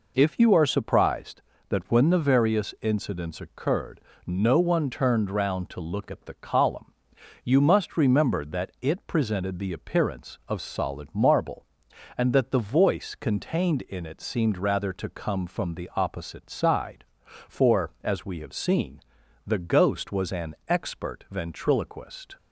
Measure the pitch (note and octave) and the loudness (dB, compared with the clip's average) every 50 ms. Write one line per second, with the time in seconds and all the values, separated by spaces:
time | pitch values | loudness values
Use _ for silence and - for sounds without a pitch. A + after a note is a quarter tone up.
0 | _ _ _ B2 C#3+ D#3+ - - A#3 A#3 G3+ E3 D3+ C3+ - C3 A2+ - - G#2+ | _ _ _ 2 2 4 4 4 6 6 8 6 6 4 2 -2 0 4 4 4
1 | F#2+ D#2+ B1+ G#1+ - - - - _ _ _ _ _ _ - F#2+ F2 _ A2+ A#2 | 4 4 2 -2 -8 -16 -20 -20 _ _ _ _ _ _ -2 -2 0 _ 4 4
2 | C#3 E3 F3+ F3 D3+ C#3 C3 B2 A2+ A2 A2 G#2+ G#2+ - - _ - A2 G#2+ G2 | 4 4 4 2 2 4 4 4 4 4 2 0 -2 -4 -10 _ -2 -2 -2 -2
3 | - - G2 E2+ F2 E2 E2 - F2+ - _ - - C#3 B2+ F2 B1+ A1+ G#1+ - | -2 -6 -6 -4 -6 -6 -6 -10 -14 -14 _ -6 -2 0 0 0 -2 -6 -14 -20
4 | _ - - _ _ - F2+ F#2 G#2 A2+ C3 E3 F3+ E3+ E3+ E3 D#3 C3 - - | _ -20 -20 _ _ -4 0 2 2 4 4 4 4 2 0 0 0 -4 -2 0
5 | C#3 B2+ A#2+ A2+ G#2+ F#2+ G2 G#2 G2+ G2+ F#2 F#2 F2+ - - F#2 E2 E2+ F2+ G2+ | 2 2 2 2 0 0 0 -2 0 0 -2 -4 -6 -6 -8 -8 -6 -4 -4 -6
6 | - - E2+ - _ - D2+ _ - - - B2+ C#3+ A#2 C2+ A1+ - _ _ _ | -6 -8 -14 -14 _ -16 -16 _ -10 -2 2 2 2 2 0 -6 -16 _ _ _
7 | _ _ _ _ - - - - _ A#2+ B2+ C#3 C#3+ D3+ F#3 G#3 - - - E3+ | _ _ _ _ -20 -20 -20 -10 _ 2 4 4 6 6 4 4 2 -2 -2 2
8 | D3 C3 B2 C#3+ D#3 C3 F#2+ E2 D2 D2+ E2 F2+ F#2+ - _ _ - C3 F3 - | 4 4 4 4 2 2 0 -2 -4 -4 -4 -4 -4 -6 _ _ -2 -2 -2 -2
9 | _ - - E3 C3 G2+ A2 G2 F2+ F#2+ F#2+ F2 G2 F#2+ F2 D#2+ _ - - F3 | _ -2 -2 -2 0 0 0 -2 -2 -4 -4 -4 -4 -4 -4 -6 _ -2 0 0
10 | D3 F#2 C2 B1+ - - - _ _ - A2 F#2+ - - - - D#2+ C#2 C#2 C#2+ | 0 0 -2 -8 -14 -20 -20 _ _ -6 -6 -6 -6 -8 -6 -4 -4 -4 -4 -8
11 | C#2+ - - G2+ A#2 C#3 D#3 B2 E2 D2 C2 - _ _ _ _ _ _ - - | -12 -8 -2 2 2 4 4 2 0 -4 -12 -14 _ _ _ _ _ _ -20 -20
12 | - - - - B2+ B2+ A#2+ C3+ B2+ _ - B2+ G#2+ G2 A#2+ D#3+ G3 E3+ F#2 E2+ | -20 -12 -4 -2 -2 2 2 2 0 _ -2 -2 -2 0 2 4 4 4 2 -2
13 | - - - _ - A#2+ G#2 G2 - - - E3 F#3 F3+ D#3+ B2 - _ G2 F2+ | -8 -12 -14 _ -2 -2 -2 -2 -2 -4 -4 -2 0 0 0 -2 -4 _ -6 -6
14 | E2 D#2+ D#2+ _ - - - A#2+ A2+ A2 G2 F2+ F#2 G2+ G2+ G2+ G2+ G2 F#2 - | -6 -8 -10 _ -12 -6 -2 0 0 0 0 0 0 0 0 0 0 -2 -4 -4
15 | - G#2 _ - - A2+ G2+ F#2+ F#2 F2 - - G2+ F2 E2 F2 F2 - - F#2+ | -8 -10 _ -8 -4 -4 -2 -2 -4 -4 -4 -4 -4 -4 -4 -6 -8 -6 -2 -2
16 | F#2+ F2 - F2 - - - - _ - - - - E3 D3 F2+ A#1+ G#1+ - - | -2 -2 -4 -10 -12 -12 -14 -16 _ -16 -6 -2 0 0 0 0 -2 -8 -14 -18
17 | - _ _ _ _ - - - - - - - C3 B2 A2+ G2 E2+ - _ _ | -20 _ _ _ _ -20 -20 -20 -20 -20 0 2 4 4 4 2 0 -4 _ _
18 | - A2+ G2+ F#2 - G2 F2+ D#2+ D2+ C#2+ - - - - F#3+ E3+ F#2 C2 C2+ D2 | -4 -4 -4 -4 -4 -8 -8 -8 -8 -10 -10 -6 -2 0 0 0 -2 -4 -10 -20
19 | _ _ _ _ _ _ _ _ _ G2+ G#2+ F#2+ F2 E2+ - C#3+ F3+ D3 A#2 - | _ _ _ _ _ _ _ _ _ -4 -4 -4 -2 2 4 4 4 4 0 -4
20 | - - G2+ G2 F#2 E2 F#2 F2 E2 D#2+ D2+ _ _ - E3+ F2 - - - _ | -8 -4 -4 -4 -2 -2 -4 -6 -6 -8 -10 _ _ -2 -2 -2 -2 -8 -10 _
21 | - C#2+ B1+ _ - _ F#2+ F#2+ E2+ E2 D#2+ - - - C#3 A#2 E2+ - - - | -8 -8 -8 _ -16 _ -6 -6 -6 -6 -8 -4 0 2 2 2 0 -4 -10 -14
22 | - - - - - _ - _ _ _ | -14 -14 -16 -18 -18 _ -20 _ _ _